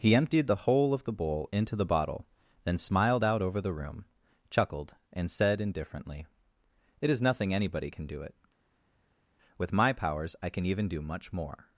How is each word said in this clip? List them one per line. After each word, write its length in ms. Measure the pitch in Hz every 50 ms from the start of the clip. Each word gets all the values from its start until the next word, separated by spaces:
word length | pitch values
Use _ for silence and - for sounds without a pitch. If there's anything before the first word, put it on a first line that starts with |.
He 140 | - 110 110
emptied 320 | 123 160 147 - 160 147
the 80 | 123 107 95 -
whole 300 | 117 127 139 143 139 139
of 80 | 131 -
the 100 | - 110
bowl 340 | 95 82 78 76 78 73 -
into 240 | - 101 110 - 117
the 100 | 104 98
bottle, 420 | 78 85 80 78 - 69 - - _ _ _ _ _ _ _ _
then 140 | 87 90
smiled 440 | 85 - - 95 92 104 120 123 120
out 200 | 110 110 110 110
over 180 | 95 92 92 104
the 140 | 92 101 85
room, 320 | 76 71 73 78 80 98 _ _ _ _ _ _ _ _
chuckled, 480 | _ - 120 104 - 76 73 76 - - _ _ _
and 180 | - 90 90 87
said, 300 | - - 107 101 104 101
indifferently: 680 | 104 104 87 80 76 - - 73 - - 73 73 78 _ _ _ _ _ _ _ _ _ _ _ _ _ _ _
"It 80 | - 151
is 100 | 151 113
nothing 340 | 123 127 127 - 107 95 95
anybody 360 | 101 104 90 85 78 -
can 180 | 73 - - 78
do 160 | 76 78 71
it! 140 | 73 - _ _ _ _ _ _ _ _ _ _ _ _ _ _ _ _ _ _ _ _ _ _ _ _ _
With 160 | - 90 85
my 220 | 95 98 113 131 127
powers 420 | - - 80 76 76 78 82 - -
I 80 | - 87
can 160 | - - 90
even 240 | 90 95 101 104 92
do 100 | 85 76
much 320 | 76 76 82 87 - -
more." 380 | - 90 80 73 69 _ - _ _